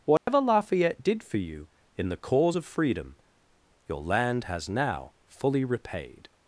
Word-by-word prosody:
"Whatever 245 Hz, -, +5 dB
Lafayette 210 Hz, -8 st, +3 dB
did 220 Hz, +3 st, +1 dB
for -, -, -4 dB
you 80 Hz, -6 st, -7 dB, 0.3 s
in 90 Hz, -, -3 dB
the 90 Hz, -, -5 dB
cause 165 Hz, +7 st, +3 dB
of 175 Hz, -4 st, -2 dB
freedom, 75 Hz, -, -2 dB, 0.7 s
your -, -, -5 dB
land 120 Hz, +8 st, +1 dB
has 85 Hz, -4 st, -6 dB
now -, -, -2 dB
fully 135 Hz, 0 st, 0 dB
repaid." 125 Hz, -2 st, -6 dB
130 Hz, 150 wpm, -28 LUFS, -, 0.7 s, Whatever